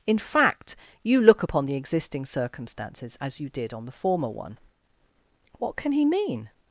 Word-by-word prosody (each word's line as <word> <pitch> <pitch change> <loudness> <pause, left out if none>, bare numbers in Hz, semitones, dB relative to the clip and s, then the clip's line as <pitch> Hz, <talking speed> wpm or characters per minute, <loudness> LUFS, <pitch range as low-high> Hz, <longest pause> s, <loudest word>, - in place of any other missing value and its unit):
"In 215 0 +4
fact, 300 +7 +2 0.3
you 255 +3 +4
look 225 -4 +9
upon 150 -6 -1
the 140 - -3
existing 145 0 -1
circumstances 125 -3 -5
as 140 +1 -6
you 145 - -7
did 125 -4 -7
on 115 0 -11
the 125 - -12
former 180 -3 -1
one." 105 +1 -12 1.0
What - - -5
can 295 -1 -2
he 295 +1 +3
mean? 380 +7 -1
145 Hz, 170 wpm, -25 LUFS, -, 1.0 s, look